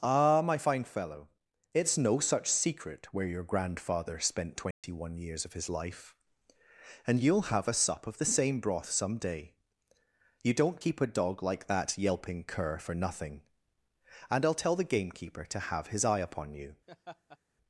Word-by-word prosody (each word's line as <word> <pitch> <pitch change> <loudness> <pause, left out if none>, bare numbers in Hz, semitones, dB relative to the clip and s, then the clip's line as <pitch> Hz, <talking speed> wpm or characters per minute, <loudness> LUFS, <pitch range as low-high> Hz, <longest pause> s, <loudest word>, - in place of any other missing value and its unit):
Ah, 145 +5 +7
my 165 -1 +2
fine 145 -4 +1
fellow, 75 -8 -8 0.5
it's - - +4
no - - +3
such - - +3
secret - - +1
where 95 -1 -2
your 90 0 -5
grandfather 90 -2 -3
spent - - 0
twenty 90 - -7
one 85 0 -9
years 85 -2 -5
of - - -14
his - - -5
life; 85 +3 -7 0.9
and 120 +1 +4
you'll 180 +10 +4
have 100 -1 +1
a 115 - +2
sup - - +3
of 110 -1 -9
the 155 - -1
same 135 -3 +4
broth - - -3
some 105 +3 +1
day. 85 -8 -6 0.9
You 120 - +4
don't 155 +2 +2
keep 165 -2 -2
a 135 - +3
dog 95 -4 -1
like 95 0 -3
that 95 -2 0
yelping 90 -3 -2
cur 80 0 -4
for 85 - -7
nothing; 80 -4 -5 0.9
and 125 +5 +2
I'll 160 0 +5
tell 165 +2 +1
the 190 - +1
gamekeeper 95 - -4
to - - -5
have - - -4
his 105 - +1
eye 105 -2 +3
upon 75 -4 -7
you.' 70 0 -13
95 Hz, 175 wpm, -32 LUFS, 85-135 Hz, 0.9 s, Ah